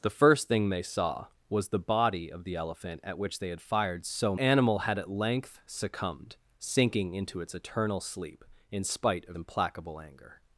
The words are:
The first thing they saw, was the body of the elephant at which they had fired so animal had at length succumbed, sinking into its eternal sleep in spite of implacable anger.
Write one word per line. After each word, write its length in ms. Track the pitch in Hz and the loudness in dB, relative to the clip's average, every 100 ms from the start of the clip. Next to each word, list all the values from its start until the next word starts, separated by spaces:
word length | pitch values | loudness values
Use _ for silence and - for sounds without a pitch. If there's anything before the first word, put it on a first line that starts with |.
The 80 | 107 | -2
first 380 | - 147 147 - | 6 8 8 4
thing 220 | 113 101 | 2 4
they 120 | 90 | 0
saw, 460 | 95 - 85 60 - _ _ | -2 -2 0 -2 -10 _ _
was 160 | 104 95 | -2 0
the 120 | 101 | -4
body 520 | 85 110 117 95 80 | 0 4 4 2 -8
of 120 | 85 | -10
the 100 | 90 | -6
elephant 460 | 85 80 82 90 82 | -4 -4 -6 -8 -8
at 140 | 95 87 | -8 -6
which 220 | 101 - | -6 -4
they 100 | 92 | -6
had 120 | 85 | -8
fired 440 | - 107 101 87 | -2 0 0 -4
so 300 | - - 110 95 | -8 -2 0 2
animal 400 | 131 139 120 101 | 4 6 6 4
had 200 | 110 101 | 0 -2
at 100 | 92 | -2
length 500 | 98 110 127 - - | -2 0 -2 -4 -20
succumbed, 720 | - - 104 - 95 69 - - _ _ | -14 -6 -6 -4 -6 -6 -14 -20 _ _
sinking 560 | - - 123 110 92 | 0 4 4 2 -2
into 260 | 92 95 92 | -4 -4 -6
its 140 | 85 | -8
eternal 440 | 90 - 117 107 98 | -10 -6 0 0 0
sleep 460 | - 98 80 - - - _ | -4 -8 -10 -12 -20 -20 _
in 120 | 101 | -4
spite 440 | 95 - 113 90 - | -4 0 2 2 -4
of 100 | 85 | -12
implacable 640 | 82 - 85 - 82 78 | -6 -2 -2 -2 -10 -12
anger. 420 | 76 67 - - _ | -14 -18 -20 -20 _